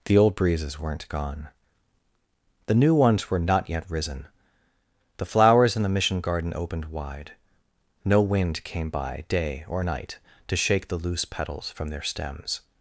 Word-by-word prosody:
The 100 - +5
old 105 -2 +7
breezes 80 -5 -1
weren't 75 -1 -7
gone; 75 0 -7 1.2
the - - +1
new 145 +8 +6
ones 120 -8 +4
were 95 - 0
not 95 +3 +1
yet 80 +2 -5
risen. 80 -4 -5 0.9
The - - -5
flowers 115 +1 +7
in 110 - 0
the 100 - 0
mission 95 -1 +1
garden 85 -1 -3
opened 80 -1 -6
wide; 75 -2 -10 0.7
no 100 +1 +5
wind 95 -5 0
came 80 -2 -6
by 70 -4 -6
day 75 -5 -2
or 90 +2 -3
night 80 -7 -5 0.3
to - - -1
shake 95 -1 +2
the 90 - -3
loose 85 0 -2
petals - - -7
from 80 - -8
their 75 -1 -8
stems. 70 -1 -5
85 Hz, 165 wpm, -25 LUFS, 75-95 Hz, 1.2 s, old